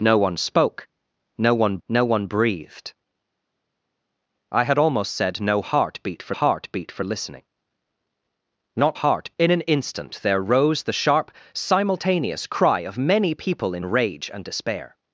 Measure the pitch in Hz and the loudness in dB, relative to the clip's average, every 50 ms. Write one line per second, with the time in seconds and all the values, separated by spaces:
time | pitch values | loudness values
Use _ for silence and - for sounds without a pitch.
0 | 107 113 113 107 101 95 87 85 - - _ 175 151 - _ - - _ _ _ | 6 6 6 6 4 2 0 -4 -8 0 _ 2 2 2 _ -8 -20 _ _ _
1 | _ _ _ _ _ _ _ - 110 117 120 113 110 104 98 87 _ - 113 120 | _ _ _ _ _ _ _ 0 2 2 4 4 2 0 0 -4 _ 0 0 2
2 | 123 117 117 107 101 90 101 104 117 117 98 80 - - - - _ - _ _ | 2 2 2 0 0 -2 0 0 0 0 0 -4 -8 -16 -20 -18 _ -18 _ _
3 | _ _ _ _ _ _ _ _ _ _ _ _ _ _ _ _ _ _ _ _ | _ _ _ _ _ _ _ _ _ _ _ _ _ _ _ _ _ _ _ _
4 | _ _ _ _ _ _ _ _ _ _ - 117 123 123 139 143 151 160 139 110 | _ _ _ _ _ _ _ _ _ _ 0 0 2 2 2 4 4 2 2 0
5 | 101 - - - 104 92 92 - 101 104 104 104 98 - - 147 120 - - - | -2 -4 -2 -2 -2 -2 -2 -2 0 0 0 0 0 0 0 0 0 0 -4 -8
6 | _ 98 87 - - - 98 - 151 143 101 78 - - - 98 82 - - - | _ -10 -10 -10 -8 -8 -4 0 2 0 0 0 -6 -8 -8 -8 -8 -8 -8 -6
7 | 95 95 107 - - - 71 64 _ _ _ _ _ _ _ _ _ _ _ _ | -4 -4 -4 -6 -8 -12 -12 -18 _ _ _ _ _ _ _ _ _ _ _ _
8 | _ _ _ _ _ _ _ _ _ _ _ _ _ _ _ 113 135 156 147 - | _ _ _ _ _ _ _ _ _ _ _ _ _ _ _ 0 0 0 0 0
9 | - 147 117 82 - - _ - 170 170 180 175 160 - 156 143 123 - - - | 0 0 0 0 -4 -12 _ 0 2 2 2 0 2 0 0 0 0 -4 -8 -10
10 | 73 67 - - - 104 98 98 95 98 123 131 143 156 156 - - - 107 - | -10 -10 -14 -4 0 0 0 0 2 2 2 4 4 2 0 0 -4 -4 -4 0
11 | - 151 143 156 - - _ - - - _ - - - 196 196 202 202 190 170 | 0 2 2 2 0 -4 _ -20 -20 -14 _ -12 0 0 2 2 2 0 -2 -2
12 | - 190 185 175 139 92 78 - - - - - 185 156 113 90 85 92 98 120 | 0 0 0 2 0 -2 -4 -6 -8 -8 0 2 4 4 4 2 -2 -6 -4 -2
13 | 131 156 190 220 208 170 151 - - 190 180 - 110 95 90 90 87 90 101 127 | 0 2 2 2 2 0 -2 -2 -4 -4 -2 -2 -2 -2 -2 -4 -4 0 0 0
14 | 120 104 80 71 - - - 104 92 - - - - 117 107 87 67 60 _ _ | 0 0 -2 -6 -12 -12 -10 -12 -10 -10 -10 -6 -6 -6 -6 -6 -10 -14 _ _
15 | _ _ | _ _